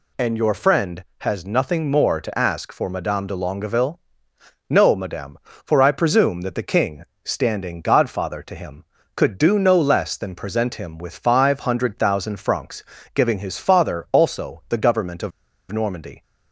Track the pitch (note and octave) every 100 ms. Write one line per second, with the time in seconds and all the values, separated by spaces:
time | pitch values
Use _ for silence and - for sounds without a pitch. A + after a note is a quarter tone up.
0 | _ - A#2+ A2+ A2 G2+ F#3+ D#3+ F#2+ F2
1 | - _ A#2+ G#2 E2+ A#2 C3+ E3+ D#3 D3
2 | A2+ D#2+ - - A#2+ E2 - - F#2+ F#2
3 | F#2 G2+ G2 F#2+ F2+ G2 G2+ A#2+ C3 E3+
4 | _ _ _ _ - _ _ E3 G3 G2+
5 | F#2 D#2+ C#2+ - _ - - C#3+ C3+ C#3+
6 | D#3+ G3+ C#3+ F2 F#2 A2+ G#2+ F3+ G2+ D2+
7 | D#2+ _ - - A#2+ G#2+ F2+ E2+ F#2+ C3
8 | C#3+ - E2 D2+ - E2+ E2+ D2 _ _
9 | _ - C#3+ F#2+ D#3+ G#3 F#3+ F3+ C#3 A#2+
10 | D#2+ - G2+ F#2 G2+ G#2+ A#2+ - F2 D#2+
11 | E2+ - A#2+ B2 C#3 C3+ C3 A#2+ A#2+ -
12 | G#2+ G2 G#2+ G2+ - F2 - - - -
13 | - - A#2+ G2+ G2+ - - F#3 A#2+ E2+
14 | - C#3 E3 - D2 D2 _ A2+ A#2+ A2+
15 | F2+ F2 G2+ _ _ _ - G#2+ A2 F2+
16 | D#2 B1+ _ _ _